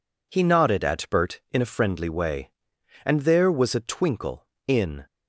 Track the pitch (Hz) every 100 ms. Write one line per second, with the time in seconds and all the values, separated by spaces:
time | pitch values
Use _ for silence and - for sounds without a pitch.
0 | _ _ _ 185 175 170 147 95 76 78
1 | - 90 87 - _ 123 120 - 107 85
2 | 82 82 82 71 65 _ _ _ _ -
3 | - 147 143 170 185 151 123 120 - -
4 | 180 113 71 64 _ _ - 127 90 71
5 | 69 _